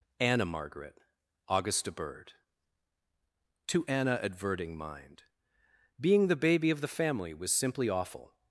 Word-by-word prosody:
ANNA 125 -3 +4
MARGARET 80 -4 -9 0.5
AUGUSTA - - +1
BIRD - - -11 1.3
To 170 -2 +1
Anna 130 -2 +1
Adverting 95 -4 -4
mind, 70 -3 -13 0.8
being 200 +3 +6
the 180 - +4
baby 160 +1 +4
of 150 -2 -2
the 145 - -2
family 135 - -2
was 90 +4 -3
simply 130 -1 +2
awful. 90 -3 -5
125 Hz, 120 wpm, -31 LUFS, -, 1.3 s, being